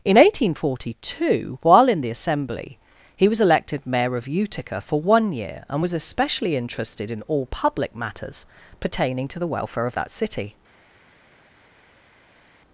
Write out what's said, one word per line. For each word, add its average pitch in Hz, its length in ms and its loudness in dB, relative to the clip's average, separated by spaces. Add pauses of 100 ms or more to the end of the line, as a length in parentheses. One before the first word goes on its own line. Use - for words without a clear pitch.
In 202 140 6
eighteen 254 380 6
forty - 580 -4
two, 131 480 -2
while 202 260 8
in 190 140 0
the 120 80 -4
assembly, 135 720 -2 (360)
he 190 120 4
was 214 120 2
elected 165 460 2
Mayor 127 320 -2
of 120 100 -8
Utica 156 540 -4
for - 180 -2
one 208 320 2
year, 113 380 -8
and 147 140 -2
was 175 120 -2
especially 220 640 0
interested 117 560 -4
in 107 120 -8
all 143 240 -2
public - 460 -4
matters - 520 -8 (340)
pertaining 135 480 -4
to 165 120 -10
the 175 80 -4
welfare 117 380 -4
of 123 120 -6
that - 160 -4
city. - 460 -4 (2250)